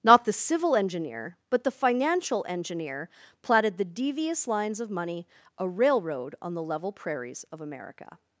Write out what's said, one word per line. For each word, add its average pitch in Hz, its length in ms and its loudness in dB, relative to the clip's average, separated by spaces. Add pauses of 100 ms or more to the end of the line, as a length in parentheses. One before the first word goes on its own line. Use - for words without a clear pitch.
Not 233 220 10
the 214 80 0
civil 330 420 0
engineer, 165 640 -2 (120)
but 240 140 0
the 262 80 0
financial 254 760 0
engineer 165 600 -6 (340)
platted 220 340 4
the 196 80 0
devious 277 600 -4
lines 214 320 -2
of 226 100 -8
money 175 380 -6 (300)
a 185 120 -4
railroad 180 720 0
on 175 140 -6
the 165 80 -4
level 160 280 -4
prairies 135 600 -8
of 160 100 -14
America. - 560 -14 (240)